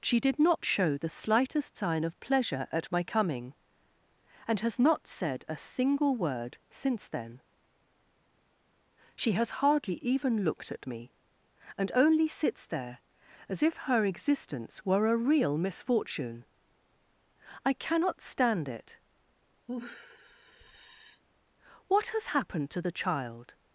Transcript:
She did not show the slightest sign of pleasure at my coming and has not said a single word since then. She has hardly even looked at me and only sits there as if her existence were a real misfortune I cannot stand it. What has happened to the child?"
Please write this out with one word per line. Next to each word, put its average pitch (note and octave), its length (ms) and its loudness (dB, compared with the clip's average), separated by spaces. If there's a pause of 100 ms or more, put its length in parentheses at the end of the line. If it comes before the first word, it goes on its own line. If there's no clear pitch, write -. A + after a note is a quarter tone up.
She - 180 2
did C4+ 200 2
not D#4+ 260 4
show D#3+ 320 2
the E3 180 -4
slightest B3+ 640 0
sign E3 260 0
of E3 160 -4
pleasure A3+ 520 0
at D#3+ 200 -2
my F3 120 0
coming C#3+ 500 -2 (920)
and A3 140 0
has A3+ 180 -2
not C#4 260 4
said C3+ 420 -4
a D#3 80 -4
single C#4 600 0
word C#3 420 -2 (140)
since - 360 -4
then. A#2 340 -8 (1700)
She - 180 0
has A3+ 280 -2
hardly C#4+ 340 2
even A#3+ 480 0
looked - 280 -2
at - 160 -8
me A#2+ 260 -8 (640)
and F#3+ 160 -2
only D#4 340 6
sits - 380 -2
there B2 340 -6 (480)
as F#3 140 -2
if D#4+ 240 0
her A#3 200 2
existence F3 760 -2
were G3 220 2
a A3+ 120 2
real A#3 400 2
misfortune D3+ 880 -2 (1200)
I C4+ 80 2
cannot E4 480 0
stand G#3 480 0
it. - 300 -12 (3000)
What G4+ 220 2
has - 240 -4
happened F3 380 -2
to F3+ 100 -4
the E3+ 100 -2
child?" B2 640 -4 (200)